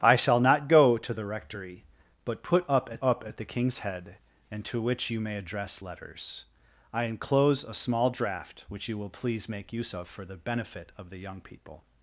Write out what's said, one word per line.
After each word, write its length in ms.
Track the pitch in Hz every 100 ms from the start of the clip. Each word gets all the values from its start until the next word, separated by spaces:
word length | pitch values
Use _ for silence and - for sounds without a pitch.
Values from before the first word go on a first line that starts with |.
I 120 | 113
shall 240 | 127 - 120
not 280 | 131 147 143
go 300 | 160 135 117
to 160 | -
the 120 | 110
Rectory, 580 | 101 107 - 107 92 92 - _ _ _
but 160 | - 113
put 240 | - 175 170
up 220 | 135 -
at 120 | 113
up 240 | 131 120 110
at 120 | -
the 80 | 107
King's 320 | 123 123 -
Head, 380 | 101 90 90 95 _ _ _
and 140 | 107 101
to 160 | 117
which 280 | 113 123 -
you 80 | 113
may 200 | 107 104
address 440 | 90 104 98 -
letters. 680 | 95 85 - - - - - _ _ _ _
I 120 | 113
enclose 600 | 117 110 - 139 143 139
a 80 | -
small 380 | 107 - 117 123
draft, 540 | 120 110 92 78 - -
which 200 | 98 -
you 100 | 107
will 120 | 101
please 380 | - 123 110 -
make 240 | 104 98
use 220 | 113 117
of 140 | - 87
for 180 | - 92
the 100 | 92
benefit 540 | - 117 110 92 85 -
of 120 | 87
the 80 | 92
young 220 | 95 95
people. 440 | - - - 76 _ _